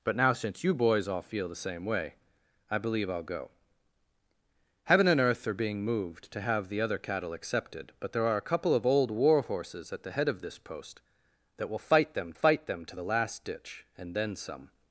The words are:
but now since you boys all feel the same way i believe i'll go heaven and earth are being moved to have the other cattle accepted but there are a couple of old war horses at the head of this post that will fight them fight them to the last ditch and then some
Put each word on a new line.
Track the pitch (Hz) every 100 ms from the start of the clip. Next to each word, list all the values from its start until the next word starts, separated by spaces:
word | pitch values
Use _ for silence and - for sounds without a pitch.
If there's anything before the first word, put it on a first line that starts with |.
but | -
now | 104 131
since | 127 107 -
you | 180
boys | 147 117 110 98
all | 92
feel | - 107 90
the |
same | 85 95 85
way | 101 104 76 _ _ _ _ _ _
i | 107
believe | 113 110 98
i'll | 90
go | 78 85 65 _ _ _ _ _ _ _ _ _ _ _ _ _
heaven | - 185 190
and | 151
earth | 127 120
are | 117
being | 101 107 104
moved | 104 113 90 82 -
to | 113
have | 101 110 92
the | 101
other | 113 101
cattle | - 95 87
accepted | 82 - 120 - 80 - _
but | -
there | 117
are | 113 104
a | -
couple | 175 180
of | 131
old | 120 139 123
war | 110 143 151
horses | 123 95 87 87 80
at | 95
the | 95
head | 92 147
of | 92
this | 85 -
post | - 76 - - _ _ _ _ _ -
that | 104
will | 107
fight | - 156 151
them | - 85
fight | - 160 151 -
them | 87
to | 82
the | 87
last | 90 113 110 -
ditch | - 80 - - _ -
and | 90
then | 92 107
some | 95 - 71 67 _ _